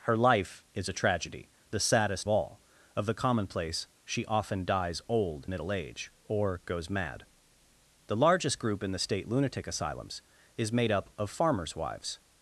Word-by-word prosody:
Her 115 -1 +4
life 115 -6 +4
is - - -4
a - - -5
tragedy, - - +1 0.2
the - - -2
saddest 100 -3 +4
all, 105 - +1 0.4
of 105 +1 -1
the 115 - +2
commonplace. 95 -10 0 0.2
She 120 - -1
often 105 -3 0
dies 90 -4 0
old 95 - 0
middle 95 +2 -3
age, 90 -6 -6 0.2
or 100 -4 0
goes 85 -2 -4
mad. 95 -3 -4 0.8
The 105 - -1
largest 160 - +5
group 105 -4 -1
in 100 -2 -2
the 95 - -4
State 90 +3 -1
lunatic 130 +2 0
asylums - - -4 0.3
is 115 -1 -1
made 120 -1 +3
up 100 -2 +1
of 105 -1 -3
farmers' - - +1
wives. - - -5
105 Hz, 165 wpm, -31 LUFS, 95-115 Hz, 0.8 s, largest